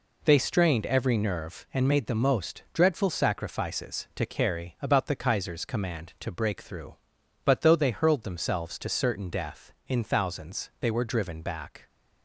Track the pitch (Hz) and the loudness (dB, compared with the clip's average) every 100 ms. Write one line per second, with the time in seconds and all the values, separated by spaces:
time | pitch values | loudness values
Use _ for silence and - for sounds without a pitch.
0 | _ _ - 147 - - 170 120 - 131 | _ _ 4 4 4 4 4 2 2 0
1 | 131 113 104 87 80 - - 135 131 147 | 2 2 2 -2 -4 -12 -6 0 2 2
2 | 120 110 131 117 - - - - 185 - | 0 0 2 0 -2 -12 -8 4 4 4
3 | 190 - 127 101 101 - 87 - - - | -2 2 0 0 -4 -4 -4 -6 -8 -10
4 | - - 123 - 113 85 85 _ 135 139 | -10 -6 -4 0 0 0 -6 _ 2 2
5 | - 135 131 110 92 82 - 107 95 82 | 2 -2 0 0 -2 -8 -4 -4 -2 -6
6 | 82 - - 90 110 101 - 90 71 - | -12 -10 -10 -2 -2 -2 -8 -10 -10 -16
7 | _ _ _ _ - 131 160 160 139 - | _ _ _ _ 0 4 6 6 2 2
8 | 160 143 104 87 - 92 82 - - - | 2 2 -2 -6 -2 -2 -4 -6 -6 0
9 | 127 107 95 92 78 - - _ _ 127 | -2 -2 -4 -4 -6 -10 -20 _ _ -2
10 | 110 120 95 - 80 - - _ 120 110 | 0 0 0 -4 -10 -10 -12 _ -2 0
11 | 123 120 92 80 80 80 76 - - _ | 0 -2 -2 -4 -6 -6 -10 -16 -20 _
12 | _ _ | _ _